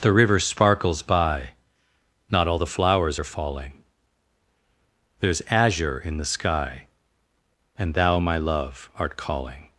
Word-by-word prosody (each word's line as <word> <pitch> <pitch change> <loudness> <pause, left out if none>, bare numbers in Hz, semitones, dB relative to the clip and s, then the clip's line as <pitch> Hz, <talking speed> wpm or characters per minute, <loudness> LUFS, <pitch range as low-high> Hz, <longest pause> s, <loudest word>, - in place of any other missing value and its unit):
The 110 - +5
river 105 -1 +6
sparkles 90 -3 +2
by, 80 -7 +1 0.8
Not 85 -1 +3
all 85 0 +1
the 85 +1 -1
flowers 90 -4 +1
are - - -4
falling, 70 -2 -9 1.4
There's - - +1
azure 95 - +2
in 80 +2 -8
the 75 - -6
sky, - - -3 0.9
And 80 - -4
thou, 90 -1 +4
my 85 -1 0
love, 75 -5 -4
art - - -4
calling. 65 +3 -8
85 Hz, 130 wpm, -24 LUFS, 75-90 Hz, 1.4 s, river